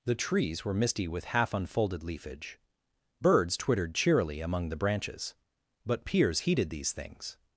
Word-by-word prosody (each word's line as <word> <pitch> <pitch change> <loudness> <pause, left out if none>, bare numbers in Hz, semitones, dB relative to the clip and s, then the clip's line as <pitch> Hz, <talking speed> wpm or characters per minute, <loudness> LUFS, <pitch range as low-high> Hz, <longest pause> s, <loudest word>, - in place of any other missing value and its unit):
The 120 - +1
trees 80 -7 -1
were 100 - -2
misty 105 -2 +1
with 85 +2 -6
half 120 -2 +1
unfolded 95 -2 -2
leafage 85 -2 -10 0.6
birds 90 0 +5
twittered 85 -3 -1
cheerily 80 - +3
among 85 +1 -3
the 80 - -6
branches; 100 +5 -2 0.5
but 120 0 -2
Piers 190 -3 +3
heeded 175 - +1
these 75 -4 -1
things. - - -11
90 Hz, 150 wpm, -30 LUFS, 80-115 Hz, 0.6 s, birds